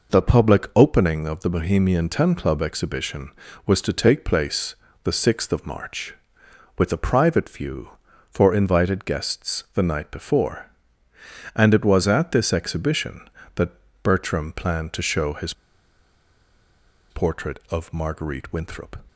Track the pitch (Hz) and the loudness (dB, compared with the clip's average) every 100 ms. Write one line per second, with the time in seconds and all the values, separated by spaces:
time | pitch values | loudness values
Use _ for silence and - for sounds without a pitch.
0 | _ 95 - 120 110 101 - - 143 - | _ 2 6 4 6 4 4 4 6 6
1 | 87 78 78 80 90 85 82 98 92 87 | 2 0 -4 -4 -4 -4 0 2 2 2
2 | 82 - 170 175 - 76 78 - 85 67 | 0 0 0 0 0 -2 -4 -6 -6 -6
3 | - 73 67 - - - - 98 - - | -8 -10 -14 -18 -20 -12 0 0 0 2
4 | 117 147 - 80 73 - - - _ _ | 4 4 0 -2 0 -6 -8 -14 _ _
5 | - - - 110 - 82 78 - - - | -6 0 0 0 -4 -6 -6 -12 -10 -12
6 | - - _ _ - - _ - 90 82 | -14 -16 _ _ -20 -20 _ -2 -2 -2
7 | - 123 165 107 - - 69 67 - - | 0 2 2 0 -4 -10 -10 -10 -14 -20
8 | _ _ _ - 98 98 95 87 90 98 | _ _ _ 4 4 4 2 2 2 -2
9 | - 71 - - - - - - 87 76 | -4 -6 -6 -8 -8 -10 -6 -2 0 -2
10 | - - - 143 76 - - _ _ _ | -8 -14 -2 0 0 -6 -20 _ _ _
11 | _ _ - - - - 107 107 104 95 | _ _ -20 -20 -10 2 4 6 4 4
12 | 95 113 175 123 - 87 - 82 139 156 | 4 2 2 0 0 -2 -4 -4 -2 -4
13 | - - - - - - 87 _ _ _ | -6 -14 -20 -20 -12 -4 -4 _ _ _
14 | 104 92 - 82 78 - 92 82 80 - | 0 0 0 -6 -6 -6 -4 -4 -6 -8
15 | - - 73 76 90 - _ _ _ _ | -4 -2 -4 -4 -10 -12 _ _ _ _
16 | _ _ _ _ _ _ _ _ _ _ | _ _ _ _ _ _ _ _ _ _
17 | _ - 87 - - 64 _ 85 - 82 | _ -4 -2 -2 -10 -10 _ -8 -6 -6
18 | 80 78 78 67 - 82 78 - - - | -6 -6 -8 -8 -8 -8 -8 -12 -14 -16
19 | - | -18